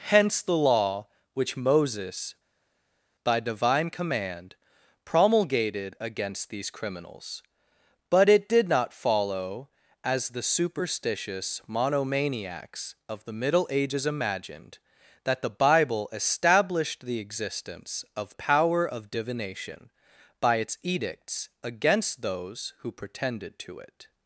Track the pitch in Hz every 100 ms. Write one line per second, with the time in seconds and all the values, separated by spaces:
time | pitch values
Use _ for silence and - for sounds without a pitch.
0 | - 208 208 - - 165 143 117 101 98
1 | 110 _ _ - 127 - 127 151 143 104
2 | 92 - - - _ _ _ _ _ _
3 | _ _ - 117 113 107 120 139 165 -
4 | 175 120 95 87 92 - _ _ _ _
5 | - 160 208 226 165 127 110 101 98 -
6 | 117 113 101 98 - 104 95 - 107 90
7 | 85 - - - _ _ _ _ _ _
8 | _ 180 196 208 202 233 185 143 120 -
9 | 123 107 101 95 92 104 143 _ _ _
10 | 123 131 - 120 - - 170 160 175 -
11 | 120 104 - 95 - - - 110 131 147
12 | 135 139 143 123 95 85 - - - -
13 | - 107 - 110 131 170 175 139 135 139
14 | 139 147 110 95 - 78 - - _ _
15 | _ _ - 131 120 101 139 160 143 110
16 | 104 110 - - 170 190 185 175 151 -
17 | 123 117 104 107 104 - - 87 - -
18 | - - 101 - - 147 165 170 170 123
19 | 104 117 110 120 101 95 - 78 - _
20 | _ _ - _ 120 113 110 - 180 180
21 | 104 80 - - - _ 120 113 147 208
22 | - - 113 92 90 117 - _ 120 -
23 | 101 - 131 113 92 - - 76 50 _
24 | - _